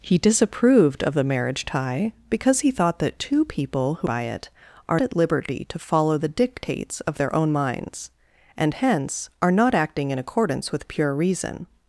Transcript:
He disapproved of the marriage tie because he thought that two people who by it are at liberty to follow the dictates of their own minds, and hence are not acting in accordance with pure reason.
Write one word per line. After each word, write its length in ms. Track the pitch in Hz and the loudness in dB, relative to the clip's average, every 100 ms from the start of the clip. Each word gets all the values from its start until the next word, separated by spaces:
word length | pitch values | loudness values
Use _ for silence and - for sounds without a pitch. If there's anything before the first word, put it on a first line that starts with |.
He 160 | - 180 | 2 4
disapproved 840 | 214 220 214 - 240 262 151 135 | 4 4 2 4 6 8 6 2
of 100 | - | -2
the 100 | 147 | 0
marriage 400 | 135 131 123 131 | 0 0 -2 -4
tie 500 | - 147 131 127 214 - _ | -4 -4 -4 -4 -4 -6 _
because 320 | 220 262 262 | 0 2 2
he 100 | 285 | 2
thought 280 | 254 170 165 | 2 0 0
that 200 | 151 - | -4 -4
two 260 | - 285 | -2 0
people 500 | 311 - 139 135 131 | 0 -2 -2 0 -2
who 140 | 160 | -2
by 200 | 190 117 | -4 -4
it 260 | 117 107 - _ - - - | -4 -8 -12 _ -20 -20 -2
are 120 | 165 | 0
at 140 | 254 | 0
liberty 520 | 175 165 151 - 135 - | 0 2 0 -2 -8 -8
to 100 | 165 | -12
follow 380 | - 160 156 151 | -2 2 2 0
the 120 | 156 | -2
dictates 720 | 156 254 - - 139 - - | 0 0 0 -8 -6 -8 -6
of 160 | - 147 | -6 -2
their 160 | 139 | -2
own 180 | 160 156 | 2 2
minds, 580 | 147 135 120 - - - _ _ _ _ - | 0 -2 -4 -8 -14 -18 _ _ _ _ -2
and 160 | 156 | -2
hence 560 | - 262 175 135 - - _ | 2 0 0 -2 -8 -12 _
are 100 | 180 | 2
not 240 | 185 247 | 4 4
acting 360 | 202 156 - 139 | 2 0 -2 -2
in 80 | 131 | -4
accordance 520 | 131 - 214 131 - | -4 -2 0 -2 -4
with 160 | 151 - | -8 -6
pure 280 | - 147 | -2 -2
reason. 520 | 139 175 180 - - - _ | 0 0 -2 -6 -10 -14 _